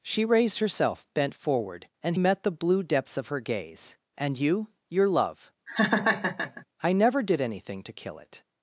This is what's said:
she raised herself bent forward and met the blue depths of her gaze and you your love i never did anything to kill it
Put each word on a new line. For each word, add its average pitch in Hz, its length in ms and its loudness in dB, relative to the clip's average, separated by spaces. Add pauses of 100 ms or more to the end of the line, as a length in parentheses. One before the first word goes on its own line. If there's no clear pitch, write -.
she - 220 0
raised 226 320 4
herself 156 560 0
bent 139 220 0
forward 101 520 -2 (140)
and 170 160 0
met 185 260 2
the 196 80 0
blue 180 320 0
depths 143 320 -2
of 131 120 -6
her 143 120 -4
gaze 95 560 -8 (220)
and 139 200 -2
you 175 300 0 (220)
your 196 180 2
love 113 420 0 (1300)
i 170 100 0
never 226 320 2
did 180 160 0
anything 101 460 -6
to - 80 -14
kill 78 260 -12
it - 240 -20 (200)